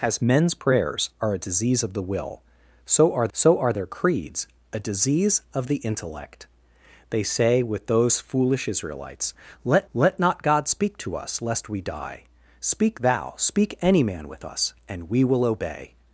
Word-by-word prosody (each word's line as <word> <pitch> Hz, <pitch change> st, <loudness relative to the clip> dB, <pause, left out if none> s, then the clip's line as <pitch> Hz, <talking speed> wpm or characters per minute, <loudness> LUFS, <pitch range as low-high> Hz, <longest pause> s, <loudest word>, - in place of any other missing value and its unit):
As 115 Hz, -2 st, 0 dB
men's 145 Hz, +8 st, +3 dB
prayers 130 Hz, -2 st, +1 dB
are 110 Hz, -3 st, 0 dB
a -, -, -6 dB
disease 115 Hz, +8 st, +1 dB
of -, -, -5 dB
the 100 Hz, -, -4 dB
will, 95 Hz, +1 st, -6 dB, 0.5 s
so 155 Hz, +2 st, +6 dB
are 120 Hz, -3 st, +1 dB
so 165 Hz, +2 st, +5 dB
are 125 Hz, -2 st, +1 dB
their 100 Hz, -5 st, -6 dB
creeds -, -, -2 dB, 0.3 s
a -, -, -5 dB
disease 135 Hz, -, +2 dB
of 135 Hz, -2 st, -2 dB
the 145 Hz, +2 st, -1 dB
intellect. 85 Hz, -, -8 dB, 0.6 s
They 110 Hz, -2 st, -1 dB
say 120 Hz, +5 st, +3 dB
with 105 Hz, -3 st, -6 dB
those 115 Hz, +1 st, +4 dB
foolish 130 Hz, 0 st, -1 dB
Israelites, 70 Hz, -8 st, -5 dB, 0.3 s
'Let -, -, +2 dB
let 185 Hz, -, +2 dB
not 180 Hz, 0 st, +1 dB
God 150 Hz, 0 st, +2 dB
speak 205 Hz, 0 st, 0 dB
to -, -, -7 dB
us, -, -, -5 dB
lest 115 Hz, -1 st, -3 dB
we 105 Hz, -2 st, -5 dB
die. -, -, -10 dB, 0.3 s
Speak 215 Hz, -, 0 dB
thou, 125 Hz, -1 st, 0 dB
speak 205 Hz, 0 st, +1 dB
any 180 Hz, -3 st, +5 dB
man 90 Hz, -9 st, -5 dB
with -, -, -16 dB
us, -, -, -2 dB, 0.2 s
and 85 Hz, -4 st, -10 dB
we 125 Hz, +4 st, +3 dB
will 130 Hz, -1 st, +2 dB
obey. 110 Hz, -, -4 dB
120 Hz, 175 wpm, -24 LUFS, 100-145 Hz, 0.6 s, so